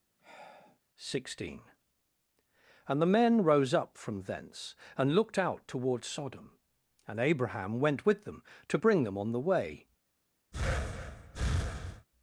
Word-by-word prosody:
Sixteen - - -7 1.2
And 140 +3 0
the 170 - +5
men 230 0 +6
rose 145 -5 +5
up - - 0
from 105 -5 -8
thence, 95 - -10 0.2
and 140 +3 +2
looked 220 -2 +3
out 180 -4 -1
toward 130 -3 -3
Sodom; - - -9 0.5
and 105 - -10
Abraham 120 - 0
went 150 +1 +1
with 210 0 +3
them - - -13 0.2
to - - +1
bring 215 - +5
them 100 -2 -6
on 100 +3 -3
the 120 - -1
way. 125 - -1
140 Hz, 120 wpm, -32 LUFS, 120-190 Hz, 1.2 s, men